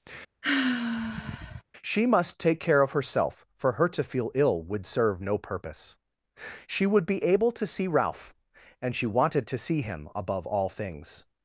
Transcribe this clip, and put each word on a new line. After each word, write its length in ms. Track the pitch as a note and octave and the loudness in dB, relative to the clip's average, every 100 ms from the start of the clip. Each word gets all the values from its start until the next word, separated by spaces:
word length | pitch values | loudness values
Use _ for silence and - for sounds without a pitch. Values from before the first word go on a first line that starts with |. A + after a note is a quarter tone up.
| - - - _ D4 C#4 C4 B3 A#3 A#3 A3+ A3 - - - - _ - | -18 -18 -18 _ 0 2 2 -2 -2 -4 -4 -6 -8 -10 -12 -14 _ -12
She 240 | - G#3 A#3+ | -2 2 4
must 320 | G#3 F3 - | 4 2 2
take 220 | E3+ E3 | 2 2
care 200 | - C#3+ | 4 4
of 120 | C#3 | 4
herself, 520 | D3 - B2 D2 - _ _ | 2 0 0 0 -4 _ _
for 160 | C3 | 0
her 160 | A2 F2 | 2 0
to 160 | - | 2
feel 260 | C3+ C3 A2 | -2 -2 -2
ill 280 | C3 C#3+ F2 | 2 2 2
would 240 | D#2+ G#2 F#2 | -2 -6 -2
serve 340 | - A2+ F2+ | 2 2 0
no 160 | F#2+ G#2 | -2 -2
purpose 640 | - F#2+ D#2+ - - - _ _ _ - - - - | -2 -8 -8 -12 -14 -16 _ _ _ -16 -16 -16 -8
she 200 | - G3 | 0 4
would 180 | G#3 E3 | 4 2
be 160 | F#3+ | 0
able 260 | E3 G3 A#3 | 4 4 2
to 140 | A#3 G#3+ | 0 -4
see 220 | - F#3+ | -2 2
Ralph, 460 | D3 G2 - - _ _ - - _ | 2 2 -4 -16 _ _ -20 -20 _
and 140 | B2+ | -4
she 120 | A#2+ A#2+ | -2 0
wanted 400 | G#2+ D3+ D3+ A2 | 2 2 0 -2
to 100 | B2 | -4
see 240 | - D#3+ | -2 -2
him 260 | G#2+ E2 D2+ | -2 -8 -8
above 320 | G2+ F#2+ F#2+ F2 | -8 -4 -4 -2
all 220 | G2+ F#2+ | -2 -2
things. 560 | - G2+ D2+ D#2 - _ _ | -4 -8 -8 -12 -16 _ _